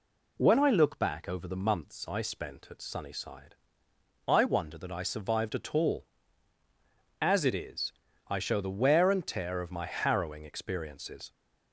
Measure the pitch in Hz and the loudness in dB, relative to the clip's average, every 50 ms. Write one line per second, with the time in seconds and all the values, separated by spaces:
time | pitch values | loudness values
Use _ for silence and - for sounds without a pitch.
0 | _ _ _ _ _ _ _ - 127 156 226 269 285 285 240 175 156 143 - _ | _ _ _ _ _ _ _ 4 6 6 6 6 6 4 6 6 4 4 4 _
1 | 110 90 73 80 - - 90 90 87 85 92 92 95 110 104 87 73 - - - | -2 -2 -2 -4 -6 -6 -6 -4 -4 -6 -4 -2 0 0 0 0 -2 -10 -14 -12
2 | - - 87 110 107 - - _ 80 73 69 69 - - - _ - - - 87 | -8 -6 -4 -4 -4 -4 -6 _ -8 -8 -8 -14 -18 -18 -16 _ -12 -8 -8 -8
3 | 76 71 71 - - 73 69 69 69 - - _ _ _ _ _ _ _ _ _ | -8 -8 -10 -12 -12 -12 -14 -16 -18 -20 -20 _ _ _ _ _ _ _ _ _
4 | _ _ _ _ _ - 143 185 247 233 143 101 85 76 78 80 87 78 87 87 | _ _ _ _ _ 2 4 4 4 4 2 0 0 -2 -8 -8 -8 -6 -6 -4
5 | 92 - - 110 98 104 113 110 113 107 - 120 - - - 156 170 147 - - | -4 -4 -4 -4 -2 0 2 2 2 0 -2 -6 -6 -2 0 2 2 2 0 -2
6 | - _ _ _ _ _ _ _ _ _ _ _ _ _ _ _ _ _ _ _ | -6 _ _ _ _ _ _ _ _ _ _ _ _ _ _ _ _ _ _ _
7 | _ _ _ _ 151 170 196 190 151 131 101 90 76 65 67 - - - _ _ | _ _ _ _ 2 2 4 4 4 2 0 0 -6 -6 -8 -8 -8 -8 _ _
8 | _ _ _ _ _ - 98 98 - - 113 101 92 95 98 98 123 139 151 165 | _ _ _ _ _ -4 -4 -2 0 0 0 0 0 -2 -2 2 4 4 6 6
9 | 180 190 196 190 - - - 101 87 87 92 90 90 82 87 85 85 85 - - | 6 4 2 0 -2 -4 -4 -4 -2 -2 -2 -2 -4 -4 -4 -6 -6 -6 -6 -2
10 | - 143 123 104 87 78 76 78 78 76 - - - - 95 87 80 76 71 67 | 0 2 2 2 0 -2 -6 -10 -12 -12 -12 -10 -6 -4 -4 -4 -4 -8 -10 -12
11 | - - 71 67 - - _ _ _ _ _ _ _ _ | -12 -12 -12 -12 -14 -18 _ _ _ _ _ _ _ _